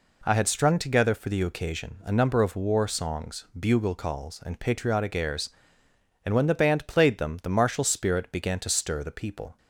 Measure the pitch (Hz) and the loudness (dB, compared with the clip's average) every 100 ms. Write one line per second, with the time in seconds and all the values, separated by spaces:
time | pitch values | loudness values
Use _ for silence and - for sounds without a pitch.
0 | _ _ - 107 104 - 143 170 139 127 | _ _ 0 2 2 2 2 2 2 4
1 | 113 107 101 98 90 - 82 80 - - | 4 2 -2 0 -2 -2 -6 -6 -10 -12
2 | - 104 127 123 104 95 101 107 107 - | -2 2 2 4 2 0 0 0 0 -2
3 | 82 76 82 - - 90 101 120 104 90 | -4 -6 -8 -14 -14 -4 2 2 2 -2
4 | 85 69 71 - - 85 - 120 120 107 | -6 -6 -10 -12 -10 -4 -2 -2 0 0
5 | 104 90 80 73 - _ _ _ _ _ | 0 -2 -2 -4 -8 _ _ _ _ _
6 | _ _ 104 110 147 156 151 151 - - | _ _ 0 2 2 2 2 2 0 4
7 | 156 107 78 82 87 98 120 - 139 - | 4 4 -6 -4 -2 2 2 0 -2 0
8 | 98 90 - 87 92 92 95 - - 76 | 0 0 -2 -4 -2 -4 -2 -4 -2 -6
9 | 76 - 107 - - - | -6 -8 -10 -8 -14 -14